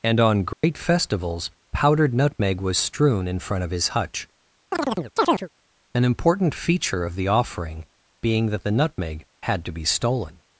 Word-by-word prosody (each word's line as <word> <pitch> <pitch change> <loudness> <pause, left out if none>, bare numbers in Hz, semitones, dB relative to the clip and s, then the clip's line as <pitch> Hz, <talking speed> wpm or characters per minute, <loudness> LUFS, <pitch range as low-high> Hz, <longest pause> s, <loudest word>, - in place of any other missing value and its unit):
And 115 0 +3
on 110 -3 +5
great 155 - -2
festivals 90 - 0 0.2
powdered 150 -2 +4
nutmeg 120 -8 +1
was 95 -1 0
strewn 120 -11 +2
in 90 0 -3
front 90 0 -4
of 90 - -4
his 90 0 +1
hutch, - - -3 1.7
an 125 0 +3
important 170 +7 +2
feature 95 - 0
of 85 +1 -6
the 95 0 -2
offering 90 -8 -1 0.4
being 115 -1 +2
that 105 -3 -3
the 105 - 0
nutmeg 95 - -1 0.2
had 85 - -2
to 90 - -6
be 80 0 -9
stolen. 100 - 0
105 Hz, 155 wpm, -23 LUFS, 90-130 Hz, 1.7 s, on